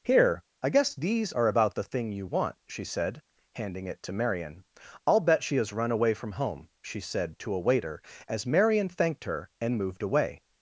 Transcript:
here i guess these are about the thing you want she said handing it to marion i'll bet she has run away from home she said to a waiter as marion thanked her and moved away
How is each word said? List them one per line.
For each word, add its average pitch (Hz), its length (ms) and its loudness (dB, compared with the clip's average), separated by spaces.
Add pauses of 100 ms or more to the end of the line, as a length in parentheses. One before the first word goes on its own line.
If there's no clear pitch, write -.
here 127 380 4 (220)
i 143 80 0
guess 269 240 2
these 208 360 -2
are 117 200 2
about 110 260 2
the 101 80 -2
thing 117 300 -4
you 98 120 -6
want 123 320 -4 (120)
she - 160 -8
said 95 400 -4 (320)
handing 95 320 -6
it - 160 -8
to - 80 -8
marion 92 520 -4 (440)
i'll 202 120 6
bet 160 220 4
she - 140 -4
has 107 180 0
run 117 160 -2
away 113 240 2
from 104 200 -6
home 92 360 -6 (140)
she - 160 -8
said 87 400 -4
to 107 120 -6
a 92 80 -2
waiter 90 440 0 (240)
as 113 180 -4
marion 196 440 2
thanked 165 340 -2
her 82 260 -4 (100)
and 120 160 0
moved 95 280 -2
away 107 400 0 (180)